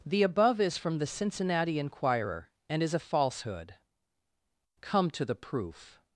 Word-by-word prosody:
The 200 +2 +3
above 210 +5 +5
is 180 -6 +2
from 170 -2 -2
the 150 - -1
Cincinnati 175 -3 -1
Enquirer, 120 - -1 0.2
and 155 +1 -1
is 165 +1 +1
a - - +1
falsehood. 125 - -2 1.1
Come 190 -5 +2
to - - -3
the 125 - -2
proof. 105 - -8
160 Hz, 145 wpm, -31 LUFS, 130-185 Hz, 1.1 s, above